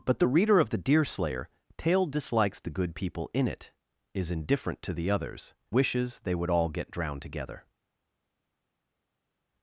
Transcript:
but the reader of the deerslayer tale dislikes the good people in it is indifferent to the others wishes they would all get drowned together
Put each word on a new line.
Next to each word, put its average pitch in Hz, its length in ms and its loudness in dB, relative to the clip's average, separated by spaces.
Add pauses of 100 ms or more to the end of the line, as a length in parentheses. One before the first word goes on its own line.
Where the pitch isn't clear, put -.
but 127 140 2
the 131 80 6
reader 190 320 6
of 131 120 2
the 107 80 0
deerslayer 87 680 0 (280)
tale 185 280 2
dislikes 120 540 0
the - 100 -6
good 85 260 -2
people 85 380 -6
in 131 140 2
it - 240 -6 (420)
is 87 180 -2
indifferent 85 520 -2
to 92 100 -4
the 82 180 0
others 71 420 -4 (200)
wishes 123 480 0
they 92 140 -2
would 85 160 -2
all 85 180 2
get 82 220 -6
drowned 76 320 -4
together 71 440 -10 (2000)